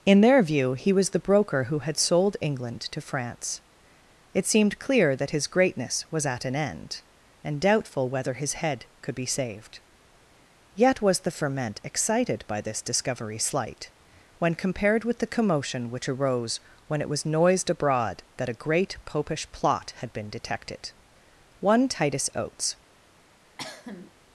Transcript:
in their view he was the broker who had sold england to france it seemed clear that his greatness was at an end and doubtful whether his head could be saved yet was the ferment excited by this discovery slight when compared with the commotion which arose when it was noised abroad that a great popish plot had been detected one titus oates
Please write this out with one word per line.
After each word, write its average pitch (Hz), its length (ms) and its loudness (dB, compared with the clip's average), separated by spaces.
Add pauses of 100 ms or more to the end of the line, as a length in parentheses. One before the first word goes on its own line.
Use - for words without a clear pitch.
in 196 160 10
their 254 200 8
view 143 320 2
he 190 200 0
was 185 180 4
the 180 80 0
broker 190 460 2
who 151 140 -2
had 143 180 -4
sold 190 440 2
england 127 400 -4
to - 200 -10
france - 600 -8 (720)
it 190 140 0
seemed 208 320 4
clear 185 360 2
that 139 140 -4
his 147 180 -2
greatness - 640 0
was 160 140 -2
at 123 200 -4
an 127 100 -2
end 98 480 -8 (400)
and 147 180 -6
doubtful 190 480 2
whether 131 240 -2
his 131 200 -4
head 143 320 -4 (160)
could 127 140 -8
be 127 100 -6
saved 113 540 -6 (960)
yet 254 280 4
was 190 180 4
the 180 120 -2
ferment 135 520 -4
excited 214 640 -2
by 104 140 -4
this 107 200 -8
discovery 117 560 -4
slight 110 540 -4 (480)
when 170 160 2
compared 208 480 0
with 233 160 -2
the 226 80 -2
commotion 139 640 0
which 123 180 -6
arose 127 500 0 (280)
when 151 140 -2
it - 80 -4
was 147 160 -4
noised 175 440 4
abroad 127 540 0 (140)
that 123 120 -4
a 120 40 -4
great 165 520 -2
popish - 460 -6
plot - 460 0
had 117 160 -10
been 104 160 -8
detected - 640 -10 (680)
one 233 280 4
titus 143 460 -2
oates - 420 -4 (1600)